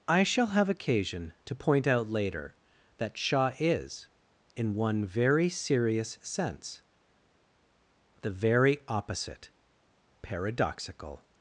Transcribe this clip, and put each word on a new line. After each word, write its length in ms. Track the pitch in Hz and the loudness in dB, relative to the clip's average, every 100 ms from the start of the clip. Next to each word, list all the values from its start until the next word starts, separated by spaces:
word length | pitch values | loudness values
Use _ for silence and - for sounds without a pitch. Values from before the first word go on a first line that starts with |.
| - | 2
I 160 | 170 | 2
shall 240 | 196 - 233 | 4 2 2
have 220 | 202 196 | 2 2
occasion 640 | 196 - 113 95 90 82 _ | 0 0 0 0 -6 -10 _
to 100 | - | -10
point 340 | 123 - 139 139 | -2 2 4 4
out 220 | 123 110 | 0 0
later 460 | 110 98 85 73 _ _ _ _ _ | -2 -2 -4 -10 _ _ _ _ _
that 200 | 107 - | -8 -4
Shaw 340 | - 139 131 - | 0 2 0 0
is, 480 | 160 127 69 - - _ _ _ _ | 0 0 -4 -14 -18 _ _ _ _
in 200 | - 113 | -4 -2
one 300 | 101 110 107 | 0 0 0
very 440 | 101 104 123 151 175 | 0 2 2 4 0
serious 680 | 175 - 131 117 110 113 - | -4 0 2 2 0 -4 -10
sense, 600 | - - 156 71 - - _ _ _ _ _ _ _ _ _ _ _ _ _ _ | -10 -4 -4 -6 -14 -18 _ _ _ _ _ _ _ _ _ _ _ _ _ _
the 100 | 113 | -8
very 480 | 92 113 120 135 143 - | 0 4 6 6 2 -2
opposite 640 | 107 - 92 - - - _ _ _ _ _ _ _ | -4 -4 -8 -8 -12 -20 _ _ _ _ _ _ _
paradoxical. 1040 | - 90 98 120 90 - - - 78 69 _ _ | -10 -4 -4 0 -2 -2 -14 -12 -14 -14 _ _